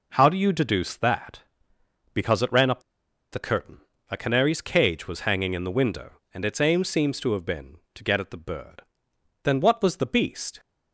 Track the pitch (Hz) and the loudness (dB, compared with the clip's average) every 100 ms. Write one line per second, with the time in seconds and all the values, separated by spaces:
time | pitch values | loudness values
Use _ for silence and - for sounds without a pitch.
0 | _ - 139 190 196 165 139 98 87 - | _ 4 4 6 0 0 0 0 -2 -2
1 | 117 104 - - _ _ _ _ _ _ | -2 -2 -8 -20 _ _ _ _ _ _
2 | _ - - 107 120 123 131 127 _ _ | _ -4 0 2 4 4 2 0 _ _
3 | _ _ _ - - 107 - - _ _ | _ _ _ -12 -4 -4 -4 -20 _ _
4 | _ - 120 120 143 165 - 175 113 80 | _ -8 0 2 2 -2 0 2 2 0
5 | - 85 - 98 95 90 90 104 127 92 | -10 -6 -2 -2 -2 -2 -2 0 -2 -2
6 | - _ _ - 104 - 151 175 185 165 | -14 _ _ -6 -6 0 0 0 0 -2
7 | 147 135 127 101 85 82 67 78 _ - | -2 -2 -4 -2 -4 -8 -8 -20 _ -8
8 | 104 101 95 90 80 78 64 - _ _ | -2 0 -2 -10 -10 -10 -10 -20 _ _
9 | _ _ _ _ - 135 180 233 185 - | _ _ _ _ -2 2 2 4 0 0
10 | 127 240 175 - - - _ _ _ | -2 0 -2 -6 -14 -16 _ _ _